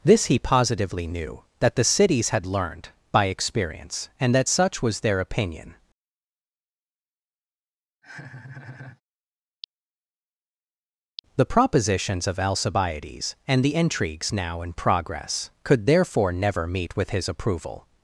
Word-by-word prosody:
This 210 +7 +7
he 135 -6 +3
positively 115 -10 +1
knew 80 -1 -9 0.2
that - - +3
the - - +3
cities 160 - +4
had - - -1
learned 95 -3 -5 0.2
by 105 - +5
experience, 95 -1 -4
and 125 -1 +2
that 130 -1 +3
such 185 +1 +2
was 115 -6 -1
their 105 -5 +1
opinion. 95 -2 -5 5.6
The - - +5
propositions 105 - +2
of 95 -1 -3
Alcibiades, 95 -4 -2
and 130 -1 +3
the 145 +2 +1
intrigues 145 - -1
now 85 -4 -4
in 85 0 -9
progress, - - -2
could 130 -9 +3
therefore 150 - +3
never 90 -2 -1
meet 90 -1 -6
with - - -2
his - - -2
approval. - - -6
100 Hz, 115 wpm, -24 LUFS, 90-130 Hz, 5.6 s, This